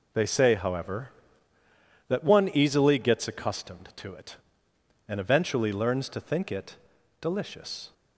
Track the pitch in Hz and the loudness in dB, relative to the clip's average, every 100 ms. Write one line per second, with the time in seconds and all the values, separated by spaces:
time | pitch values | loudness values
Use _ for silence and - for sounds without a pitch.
0 | _ - 104 - 127 104 92 90 85 101 | _ -2 -2 4 4 4 0 -4 -6 -8
1 | 135 _ _ _ _ _ _ _ _ _ | -10 _ _ _ _ _ _ _ _ _
2 | _ 127 160 208 196 147 143 143 143 139 | _ -2 6 6 6 2 4 4 4 4
3 | 120 113 - - 110 101 - 90 92 - | 2 2 0 -6 -6 -6 -12 -16 -18 -14
4 | 101 85 - - _ _ _ _ _ _ | -14 -14 -18 -20 _ _ _ _ _ _
5 | - 101 95 143 175 127 107 101 117 131 | -8 -6 2 2 2 -2 -2 0 0 -2
6 | 135 120 - 160 190 98 - - _ _ | -4 -10 -4 -4 -4 -8 -10 -20 _ _
7 | _ _ 160 196 - - - - - _ | _ _ -6 -6 -8 -14 -14 -14 -14 _
8 | _ | _